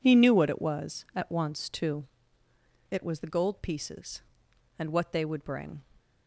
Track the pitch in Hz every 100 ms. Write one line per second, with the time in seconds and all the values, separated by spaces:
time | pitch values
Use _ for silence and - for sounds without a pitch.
0 | 254 247 247 214 147 - 160 151 156 -
1 | - 185 - 170 151 151 - - 160 147
2 | 139 _ _ _ _ _ _ _ _ 190
3 | - 156 160 175 190 202 - 151 - -
4 | - - _ _ _ _ _ - 160 165
5 | 170 165 156 156 - 135 143 143 _ _
6 | _ _